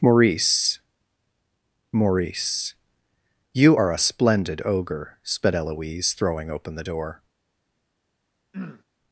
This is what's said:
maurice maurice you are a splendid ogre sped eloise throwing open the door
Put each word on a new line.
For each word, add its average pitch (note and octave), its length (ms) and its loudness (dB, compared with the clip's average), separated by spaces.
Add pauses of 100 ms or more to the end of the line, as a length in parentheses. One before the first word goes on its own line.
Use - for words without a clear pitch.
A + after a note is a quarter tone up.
maurice A#2 760 4 (1120)
maurice F#2+ 800 -2 (800)
you D3 240 6
are F#2+ 160 2
a E2 80 -4
splendid G2 680 0
ogre F2 600 -4
sped - 320 -2
eloise D#2+ 580 -6
throwing D#2+ 380 -4
open D#2+ 240 -10
the D#2+ 80 -10
door D#2+ 400 -10 (1900)